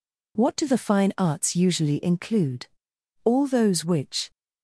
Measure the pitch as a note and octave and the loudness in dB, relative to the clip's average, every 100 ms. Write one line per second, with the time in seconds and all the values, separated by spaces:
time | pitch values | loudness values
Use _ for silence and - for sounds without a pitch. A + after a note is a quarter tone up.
0 | _ _ _ - C4+ - C4+ C4 - G3+ | _ _ _ 0 0 0 -2 0 2 2
1 | G3 - F3+ C#3+ - F3 F#3 E3 D3+ D3 | 2 2 -2 0 -2 2 2 2 0 0
2 | F3+ F3 - A3+ C#3+ B2 - _ _ _ | 0 -2 0 -2 0 -4 -12 _ _ _
3 | _ _ - B3+ C#4+ B3 A3 E3+ D#3+ E3 | _ _ 0 0 0 2 2 0 -2 -2
4 | B2 - - _ _ _ | -4 -10 -12 _ _ _